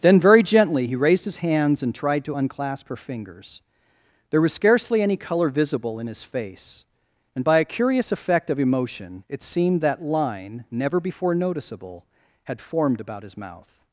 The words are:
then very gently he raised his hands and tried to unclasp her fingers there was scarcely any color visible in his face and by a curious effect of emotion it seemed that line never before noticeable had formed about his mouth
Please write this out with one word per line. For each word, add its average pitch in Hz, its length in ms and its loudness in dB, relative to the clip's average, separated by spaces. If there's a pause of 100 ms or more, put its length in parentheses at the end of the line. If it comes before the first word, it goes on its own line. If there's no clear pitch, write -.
then 185 180 8
very 208 240 8
gently 175 440 4
he 127 80 -4
raised 151 300 2
his 202 120 -8
hands 151 440 0
and 123 120 -2
tried 143 320 -4
to 147 100 -8
unclasp 139 560 -6
her 127 60 -8
fingers 104 640 -14 (720)
there 156 100 4
was 160 120 2
scarcely 226 480 2
any 202 160 0
color 170 320 -2
visible 131 500 -2
in 117 80 -8
his 110 160 -10
face - 640 -10 (500)
and 127 80 -4
by 156 160 4
a 160 60 2
curious 254 460 0
effect 175 380 0
of 139 100 -2
emotion 123 720 -2
it 143 140 -10
seemed 175 380 0
that 151 200 0
line 120 720 -4
never 139 280 -2
before 175 360 -4
noticeable 117 720 -6 (380)
had 123 180 -10
formed 139 400 0
about 104 220 -12
his 101 140 -16
mouth 95 420 -16 (140)